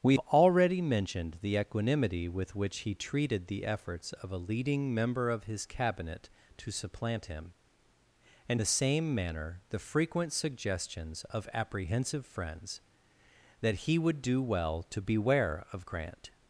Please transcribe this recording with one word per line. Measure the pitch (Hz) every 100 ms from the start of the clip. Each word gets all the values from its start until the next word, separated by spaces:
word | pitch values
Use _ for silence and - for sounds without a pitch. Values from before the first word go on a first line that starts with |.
We | 131 135
already | - 147 180 180 180 185
mentioned | 165 110 98 95 82 80
the | 104 101
equanimity | 104 107 110 147 110 90 85
with | 92 92
which | 101 98 -
he | 107
treated | 101 - 139 147 104 90
the | 98
efforts | 101 107 - 87 -
of | - 92
a | 95
leading | 87 113 127 143 139
member | 113 117 123 120
of | 113
his | 110 107 -
Cabinet | - 120 104 82 78 - - _ -
to | -
supplant | - 101 - 117 113 -
him, | 78 85 - _ _ _ _ _ _ - - -
and | 117
the | 107
same | - 135 151 160
manner | 120 90 80 78 87 _
the | 104
frequent | - 151 165 175 170
suggestions | - 156 127 104 92 - - 80 80 -
of | 113 -
apprehensive | 113 110 104 87 117 131 147 -
friends | - 82 82 95 - _ _ _ _ _ - - _
that | 113 95 -
he | 165
would | 160 151
do | 123 131
well | 127 95 80 80 -
to | -
beware | 98 110 107 139 95 78 -
of | 95
Grant. | 92 87 78 - - _